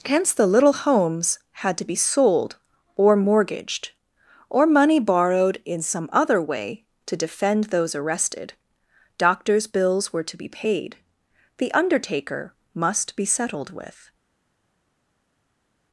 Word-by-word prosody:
Hence 310 +8 +2
the 225 -5 +3
little 255 +9 +6
homes 175 - +1
had 190 -2 -4
to - - -6
be 170 - -6
sold 285 - +2 0.4
or 205 +1 +5
mortgaged, 210 - 0 0.6
or 280 +4 +4
money 305 0 +5
borrowed 185 -3 +1
in 170 -1 -7
some 160 -1 -4
other 290 - +2
way 210 +9 -7 0.2
to - - -5
defend 200 +6 -2
those 170 -6 -2
arrested, 165 - -3 0.6
doctors' 195 +5 +2
bills 195 -1 -1
were 165 -1 -4
to 170 +2 -11
be - - -13
paid, 215 -1 -5 0.6
the 255 - -4
undertaker 305 - -2 0.2
must 170 +4 -2
be 200 - -4
settled 235 +4 -2
with. - - -17
200 Hz, 125 wpm, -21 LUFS, 175-255 Hz, 0.6 s, little